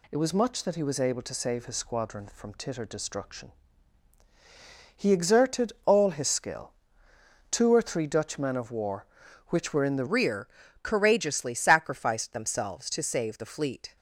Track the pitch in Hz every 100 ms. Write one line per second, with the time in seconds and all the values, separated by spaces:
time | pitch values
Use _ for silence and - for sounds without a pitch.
0 | _ 147 160 185 247 - - 170 143 139
1 | 127 123 - 135 127 120 - 117 - 120
2 | 110 104 101 - 107 104 - 123 107 104
3 | - 101 - - 64 _ _ _ _ _
4 | _ _ _ _ - - - - - _
5 | 202 185 165 226 254 254 233 - - 202
6 | 202 156 143 - - 78 - _ _ _
7 | _ _ _ _ _ - 233 233 220 175
8 | 156 156 151 - 139 127 113 117 104 98
9 | - _ - - _ 170 - 151 139 139
10 | 127 240 180 101 - - - _ - 208
11 | 214 226 156 - 127 120 - 160 - 135
12 | 123 113 - 113 110 - 101 85 - -
13 | 151 143 113 104 110 - 147 110 - _